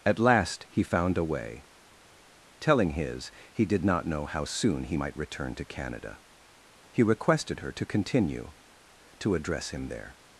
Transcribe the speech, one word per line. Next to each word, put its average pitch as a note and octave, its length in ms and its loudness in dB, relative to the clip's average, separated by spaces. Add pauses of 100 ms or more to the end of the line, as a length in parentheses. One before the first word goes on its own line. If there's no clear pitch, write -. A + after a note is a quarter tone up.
At G#2 140 2
last A2+ 500 4
he G#2 140 0
found F2+ 340 2
a F2+ 60 2
way. B1+ 400 -6 (960)
Telling A#2+ 320 4
his C2 400 -6 (220)
he A2+ 120 2
did F#2 200 0
not F2+ 200 2
know D2+ 200 -2
how D2 200 -4
soon C#2+ 400 0
he D2+ 120 -2
might C#2+ 220 -2
return C#2 400 -6
to C#2+ 80 -8
Canada, A#1+ 560 -10 (680)
he B2 120 2
requested A2+ 580 2
her C2+ 120 -8
to - 120 -6
continue F#2 680 -2 (680)
to G2+ 160 0
address D#2 360 -4
him C2 180 -8
there. A1+ 300 -12 (240)